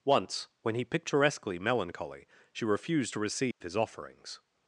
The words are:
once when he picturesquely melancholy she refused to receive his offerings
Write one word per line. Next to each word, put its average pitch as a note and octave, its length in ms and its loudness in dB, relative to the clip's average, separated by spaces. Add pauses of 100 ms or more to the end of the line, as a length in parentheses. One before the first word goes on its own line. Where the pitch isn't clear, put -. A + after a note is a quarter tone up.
once B2+ 440 2 (160)
when A2+ 100 0
he B2 100 -2
picturesquely C#3 760 0
melancholy F2 640 -2 (260)
she - 140 -6
refused A2+ 480 0
to - 80 -6
receive G#2 460 -2
his F2 120 -6
offerings C#2+ 640 -6 (280)